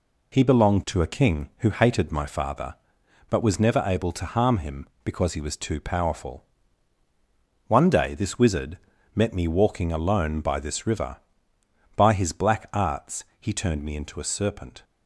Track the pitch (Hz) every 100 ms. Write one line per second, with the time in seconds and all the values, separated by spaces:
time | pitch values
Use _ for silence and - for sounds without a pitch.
0 | _ _ _ 131 131 127 104 98 - 90
1 | 80 - 131 78 73 _ 110 - 120 120
2 | 78 76 73 - 69 69 64 - _ _
3 | _ _ _ 107 113 90 110 120 98 92
4 | 90 - 87 117 123 113 71 69 - _
5 | - - 87 78 73 - - 76 - 90
6 | 85 78 67 65 _ _ _ _ _ _
7 | _ _ _ _ _ _ _ 113 175 107
8 | 67 73 98 - 120 90 67 85 _ _
9 | _ - 110 92 85 82 104 - 85 80
10 | 85 104 78 78 76 71 73 - - 110
11 | 65 - _ _ _ _ _ _ _ -
12 | 104 98 87 - 98 110 - 101 90 71
13 | - - - _ - - 92 76 76 76
14 | 73 73 73 - 101 - 65 - _ _